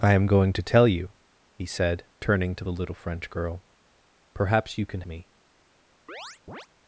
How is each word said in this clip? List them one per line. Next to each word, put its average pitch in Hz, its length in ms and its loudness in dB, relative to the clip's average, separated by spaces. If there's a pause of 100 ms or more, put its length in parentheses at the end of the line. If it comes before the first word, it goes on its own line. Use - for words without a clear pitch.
"I 104 100 6
am 98 120 4
going 98 280 6
to 95 100 -2
tell 120 240 6
you," 92 240 -2 (420)
he 90 140 -10
said, 87 380 -2 (140)
turning 92 360 0
to 92 100 -12
the 92 80 -4
little 87 220 -6
French 85 340 -8
girl. 85 340 -6 (680)
"Perhaps 104 460 0
you 104 80 -2
can 95 180 -8
me." 82 260 -14 (1600)